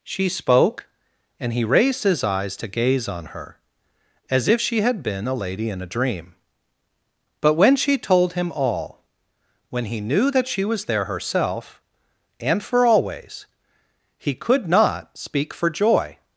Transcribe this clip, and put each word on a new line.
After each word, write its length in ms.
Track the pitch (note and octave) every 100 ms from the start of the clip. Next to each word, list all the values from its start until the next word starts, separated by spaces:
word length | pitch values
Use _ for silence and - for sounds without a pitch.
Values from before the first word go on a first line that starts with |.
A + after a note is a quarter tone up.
She 260 | - - F#3+
spoke, 580 | - - B2 F3+ - - _ _ _ _ _
and 140 | B2
he 100 | A#2
raised 400 | A2 D3 C4 B3+
his 200 | G3+ E3
eyes 320 | G#2+ F#2+ G2+ -
to 100 | G#2
gaze 400 | A2+ B2 C3+ G#2
on 200 | F2+ D#2+
her, 320 | E2 D2 - _ _ _ _ _ _ _
as 180 | C3 A2+
if 140 | A3+
she 200 | - A3+
had 220 | A3 A3
been 260 | A#2 G2 A2+
a 80 |
lady 360 | C3 F#2+ F#2+ A2
in 120 | F#2
a 40 | F#2
dream. 480 | A#2 C3 F#2 E2 _ _ _ _ _ _ _ _ _ _ _
But 140 | D3+
when 220 | D#3 G#3+ C4+
she 220 | - C#4
told 360 | - F#3 F3+
him 180 | F3 F3
all, 520 | D#3 C3 F2+ D#2 - _ _ _ _ _ _ _
when 160 | B2 A2
he 140 | A2+
knew 300 | G#2 D#3+ C4+
that 180 | C4 -
she 160 | -
was 220 | G3+ A3 -
there 180 | G#2+ G2
herself, 760 | F2+ - F#3 A2+ G2+ - - _ _ _ _ _ _
and 220 | A#2+ F#3
for 240 | - B3 B3
always, 600 | G#3+ G2+ D2+ - - - _ _ _ _ _ _ _
he 180 | -
could 340 | C3+ - C4+ F#3+
not 480 | F3+ F3 F#2 - -
speak 340 | - C#3+ D3+
for 180 | - E3+
joy. 480 | D#3 G#3+ F#3 D2+ D2+ _